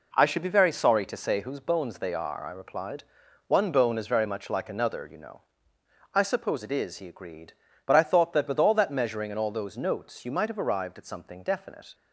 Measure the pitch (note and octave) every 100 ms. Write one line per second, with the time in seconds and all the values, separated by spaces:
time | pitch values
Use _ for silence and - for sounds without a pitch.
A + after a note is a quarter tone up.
0 | _ - C#3 - F3 G3+ F3+ - C3+ A2
1 | G2 G2+ - G2+ A#2+ C#3 - E3+ C3 G2
2 | F#2 E2+ D#2 - D2+ F2+ F#2 G2+ G2 C#3+
3 | - _ _ _ _ D#3+ G3+ C#3 B2 A2+
4 | G2+ A#2+ G#2+ G2+ - G2 F#2+ G2+ A#2+ D#2
5 | D2+ D#2 C#2+ - _ _ _ _ _ _
6 | _ G3 G3 A#3 - C#3 G#2 C#3 G2 -
7 | F#2 - F2+ D#2+ E2 _ _ _ - D3
8 | E3 F3 E3 D3+ C3+ C3+ F3+ G#3+ F#3 C#3
9 | A#2 G#2+ G#2+ G#2 G#2+ G#2+ G2+ G2+ E3+ B2
10 | - - A#2+ D3+ A3 G#3+ C3+ G2 F#2 F#2+
11 | - F2+ - F2+ F#2 F#3+ - - - -
12 | _